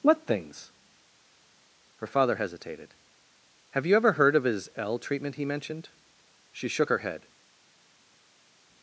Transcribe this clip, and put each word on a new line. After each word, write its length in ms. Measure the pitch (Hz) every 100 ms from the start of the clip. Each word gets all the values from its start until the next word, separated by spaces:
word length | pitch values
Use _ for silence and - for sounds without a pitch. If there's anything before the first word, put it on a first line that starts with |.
"What 240 | 277 311
things?" 460 | - 104 78 - - _ _ _ _ _ _ _ _ _ _ _ _ _
Her 100 | 107
father 300 | 139 127 107
hesitated. 600 | 101 85 90 78 76 _ _ _ _ _ _ _ _
"Have 140 | 139 156
you 120 | 208
ever 160 | 226
heard 200 | 151 143
of 120 | 151 127
his 240 | 104 - -
L 220 | 104 120
treatment 380 | - 139 143 135
he 80 |
mentioned?" 460 | 143 143 - 160 - _ _ _ _ _ _
She 160 | - 120
shook 200 | - 151
her 120 | 110
head. 260 | 101 80 _ _ _ _ _ _ _ _ _ _ _ _ _ _ _ _